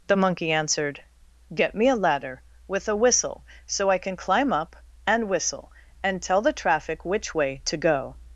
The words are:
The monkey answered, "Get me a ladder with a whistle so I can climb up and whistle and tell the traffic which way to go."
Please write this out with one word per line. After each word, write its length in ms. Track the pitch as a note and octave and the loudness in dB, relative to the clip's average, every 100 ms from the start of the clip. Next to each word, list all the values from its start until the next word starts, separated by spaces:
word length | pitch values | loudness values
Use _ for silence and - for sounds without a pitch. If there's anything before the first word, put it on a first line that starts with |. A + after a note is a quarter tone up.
| - | 2
The 80 | |
monkey 360 | G3 F#3+ F3 E3 | 4 4 2 0
answered, 520 | D#3 D#3 - D3 C#3+ - _ - _ - | 0 0 -2 -2 -6 -18 _ -20 _ -10
"Get 220 | D#3 E3+ | -2 -2
me 120 | F#3+ B3+ | 2 2
a 80 | |
ladder 460 | B3 F3+ C#3+ C3+ C3 - - - | 4 2 0 -4 -14 -20 -20 -8
with 220 | F#3+ A3 | -6 -2
a 60 | |
whistle 480 | G#3 B3 A#3 C#3 - - - - | 2 2 2 -2 -10 -18 -20 -10
so 240 | - G3 | -2 2
I 80 | F#3 | 2
can 180 | F#3+ F3+ | -2 -8
climb 340 | - G3+ C#4 | 0 0 2
up 240 | D#3 E3 - - - | -2 -4 -14 -20 -6
and 240 | - A3+ G#3+ | 0 0 0
whistle 420 | F3+ - C3 - - - - | -2 -2 -6 -16 -20 -20 -6
and 220 | G3 F#3 | -4 -4
tell 180 | - F#3 | 0 2
the 120 | C4 | 2
traffic 520 | - F#3+ D#3 - D#3+ | 0 0 0 0 -8
which 300 | E3+ G#3+ - | -4 -4 -2
way 260 | D#3+ C#3 C3+ | -2 -2 -2
to 120 | - D#3 | -6 0
go." 380 | E3 C#3+ B2 - - | 2 2 -2 -14 -20